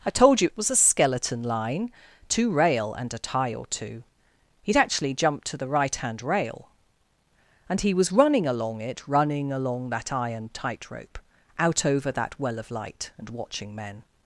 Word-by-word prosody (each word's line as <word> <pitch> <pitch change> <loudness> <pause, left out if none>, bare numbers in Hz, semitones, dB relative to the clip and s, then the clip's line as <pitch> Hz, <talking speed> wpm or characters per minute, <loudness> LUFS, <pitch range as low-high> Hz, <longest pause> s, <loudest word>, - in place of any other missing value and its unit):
I - - +1
told 255 -2 +7
you 175 - +5
it - - -17
was 215 +4 +1
a - - -1
skeleton 125 - +5
line, 120 - -3 0.4
two 230 +1 +2
rail 145 - +2
and 120 0 -8
a 115 - -8
tie 130 -1 -2
or - - -11
two. 115 +2 -7 0.6
He'd 210 - +2
actually 155 - +3
jumped 150 +1 0
to - - -6
the 135 - -7
right 140 -1 +1
hand 115 -3 -7
rail. - - -3 1.0
And 185 +2 -1
he 200 -1 +2
was 185 0 +2
running 270 - +5
along 115 -3 -3
it 125 +3 -9
running 145 0 +1
along 125 -2 -4
that 115 +2 -5
iron 115 -4 -4
tightrope, 60 0 -9 0.4
out 165 -1 +2
over 140 -1 +1
that 120 -1 -5
well 125 -5 -4
of 110 +2 -13
light 115 -1 -8
and 110 - -15
watching 110 -3 -9
men. 105 +1 -12
130 Hz, 180 wpm, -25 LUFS, 115-165 Hz, 1.0 s, told